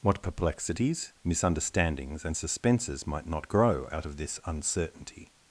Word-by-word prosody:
What 100 -1 +3
perplexities, 120 - -1
misunderstandings, 80 -4 +1
and 80 0 -2
suspenses 120 - +1
might 75 +2 -5
not 80 -2 -5
grow 110 +1 +4
out 80 0 -5
of 75 -1 -9
this 75 - -4
uncertainty? 75 -2 -3
80 Hz, 130 wpm, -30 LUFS, 75-100 Hz, -, grow